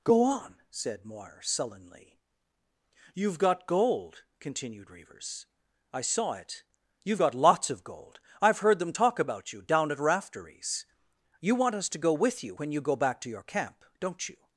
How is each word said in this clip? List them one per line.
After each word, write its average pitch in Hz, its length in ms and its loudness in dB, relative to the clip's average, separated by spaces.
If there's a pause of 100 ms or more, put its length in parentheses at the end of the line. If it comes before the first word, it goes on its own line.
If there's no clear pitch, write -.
"Go 233 200 6
on," 262 380 -2 (100)
said 101 340 -8
Moir 104 380 -16
sullenly. 95 760 -8 (920)
"You've 190 240 -2
got 180 300 2
gold," 175 560 0 (160)
continued 113 500 -10
Reivers. - 560 -16 (480)
"I 127 80 -4
saw 208 320 -2
it. - 300 -12 (400)
You've 202 160 -2
got 165 180 4
lots 160 340 6
of 110 140 -6
gold; - 380 -18 (200)
I've 208 200 4
heard 208 180 4
them 170 140 -4
talk 233 280 2
about 123 340 -4
you 104 100 -14
down 156 300 2
at 139 60 -4
Raftery's. 147 880 -4 (540)
You 220 160 0
want 247 180 0
us 196 160 -6
to 165 80 -8
go 160 140 2
with 196 320 0
you 95 120 -10
when 147 180 -6
you 147 100 -2
go 139 140 0
back 127 260 0
to 127 80 -10
your 101 140 -12
camp, - 420 -6 (140)
don't 180 300 -8
you?" - 80 -18 (200)